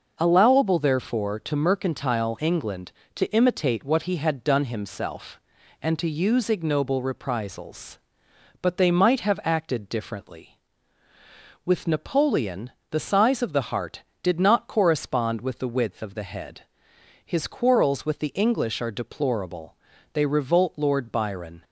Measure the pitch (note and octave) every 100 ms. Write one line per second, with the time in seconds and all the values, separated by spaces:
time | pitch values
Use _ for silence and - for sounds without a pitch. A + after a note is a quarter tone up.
0 | _ _ E3+ F3 A3+ C4 G#3 E3+ C#3 C3
1 | - A2+ G2+ G#2+ - D3 D#3 G3 F3+ D3
2 | C#3+ A#2 A2+ A2+ D#3 F3 A2+ F#2 F2+ _
3 | _ - - G#3+ B3 - C#3+ A2+ C3+ D#3+
4 | - E3+ D#3 C#3 D3 C#3 C3+ A2+ G2+ -
5 | F#2+ D2+ - - _ _ _ _ D#3+ D#3+
6 | E3 D3+ G3 B3 A3+ G#3 D#3+ D3 C3+ C3+
7 | C3 B2+ - A#2 G#2 - F2 - - -
8 | _ _ _ _ _ _ F3 F3 F3+ F3
9 | G#3 C4 G3 F#3 D#3+ D#3+ - A#2+ G2+ A2+
10 | - G#2 - E2+ - _ _ _ _ _
11 | _ _ - - - _ - F3+ - D#3
12 | - C4+ D4+ G3+ G#2 F2+ A#2+ _ _ D#3
13 | - G3 A3+ C4+ G#3+ C#3+ - G#2+ F2 -
14 | _ _ F3+ D#3+ F#3+ A#3 - - F3+ D#3
15 | - C3 A2+ A2+ B2 - B2+ A#2+ A2+ -
16 | G#2 G#2 F#2 G2 D2+ - _ _ _ _
17 | _ _ _ E3+ - - B3 B3 D3 C#3
18 | - D3 D3+ - A3 G#3 A2+ - A#2 G#2+
19 | A#2 - C#3 A2+ F#2 F2 D#2+ _ _ _
20 | _ D3+ D3 D3 C3 F3 F#3 - D3 C#3
21 | A#2 A#2+ G#2+ F#2+ E2+ E2+ _